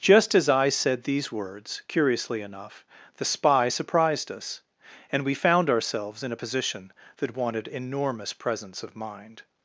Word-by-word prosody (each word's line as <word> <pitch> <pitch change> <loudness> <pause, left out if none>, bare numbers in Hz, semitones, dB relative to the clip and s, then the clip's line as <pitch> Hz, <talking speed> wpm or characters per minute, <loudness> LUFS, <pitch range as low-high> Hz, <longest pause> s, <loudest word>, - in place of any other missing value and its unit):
Just 215 +3 +8
as 170 - +5
I 135 +1 +5
said 130 -2 +1
these 140 +1 -2
words, 105 -1 -8
curiously 125 -7 +1
enough, 100 0 -14 0.3
the - - -3
spy 120 - +4
surprised 160 +3 +1
us, - - -8 0.5
and 140 0 0
we 140 0 0
found 175 +3 +4
ourselves 105 -2 -1
in 130 - -5
a 115 - -5
position 115 -5 -4 0.2
that - - -5
wanted 115 -4 -3
enormous 130 -4 -4
presence 105 -5 -5
of - - -12
mind. 110 0 -12
120 Hz, 155 wpm, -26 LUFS, 110-140 Hz, 0.5 s, Just